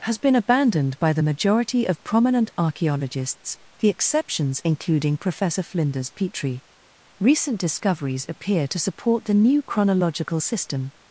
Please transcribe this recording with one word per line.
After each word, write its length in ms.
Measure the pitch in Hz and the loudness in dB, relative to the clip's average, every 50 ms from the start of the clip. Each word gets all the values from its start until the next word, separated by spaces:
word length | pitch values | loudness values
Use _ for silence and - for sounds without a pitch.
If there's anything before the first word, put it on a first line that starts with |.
has 160 | - 220 226 | -2 -4 -4
been 180 | - - 277 262 | 0 2 4 4
abandoned 600 | 247 - - 240 269 285 247 196 156 139 135 135 | 4 4 2 2 4 4 2 2 2 0 0 0
by 160 | - 170 156 151 | 0 0 2 2
the 80 | 156 | 2
majority 680 | 151 151 147 - - 196 208 233 240 - - 247 233 | 0 0 0 0 2 2 2 2 0 0 0 0 0
of 160 | - 254 - _ | 0 -2 -4 _
prominent 460 | - 214 226 233 254 254 247 226 - _ | 0 2 2 4 4 2 2 0 0 _
archaeologists, 1000 | - 170 160 - - 170 156 143 139 139 131 - 131 131 - - _ - - - - - - _ - | -2 -2 -2 0 0 -2 0 0 -2 -4 -4 -4 -6 -6 -6 -8 _ -10 -12 -12 -12 -16 -20 _ 0
the 100 | - 208 | 0 0
exceptions 720 | - - - - - 311 - - - - 147 135 135 - - | 2 2 -2 0 0 0 -2 -2 -4 -2 -2 -2 -2 -2 0
including 540 | 165 160 - - - 160 151 143 147 147 | 0 -2 0 0 0 0 2 2 0 -2
Professor 440 | - - 185 160 - 196 170 - - | 0 -2 -4 -2 -2 -2 -2 -2 -4
Flinders 480 | 175 - - 175 156 143 135 135 127 - | -6 -4 -2 -2 -2 -2 -2 -4 -8 -8
Petrie. 540 | - - 196 180 - - - 135 127 127 _ _ _ _ _ _ _ _ _ _ _ _ | -4 -4 -4 -4 -4 -4 -4 -4 -6 -6 _ _ _ _ _ _ _ _ _ _ _ _
Recent 400 | 185 240 302 - - 294 240 185 | 2 2 4 2 0 -4 -4 -2
discoveries 640 | - 160 - - - 202 180 - 147 135 131 131 - - | -2 -4 -4 0 0 0 0 0 -2 -4 -4 -4 -6 -8
appear 360 | - - - 196 208 170 143 | -10 -8 -2 -2 0 0 0
to 120 | - - 180 | -2 -2 -4
support 460 | - 190 - - - 240 226 226 - | -4 -4 -6 -2 0 0 0 0 0
the 80 | - 202 | 2 2
new 280 | 208 214 240 285 294 | 4 4 4 4 2
chronological 760 | - - - 214 202 196 190 185 180 170 156 - 156 - 170 | 0 -2 -2 0 2 2 2 2 2 0 0 -4 -4 -2 -2
system. 560 | 160 - - 240 190 - - 143 135 131 135 _ _ _ _ | -2 -2 -2 -4 -6 -4 -4 -4 -6 -6 -6 _ _ _ _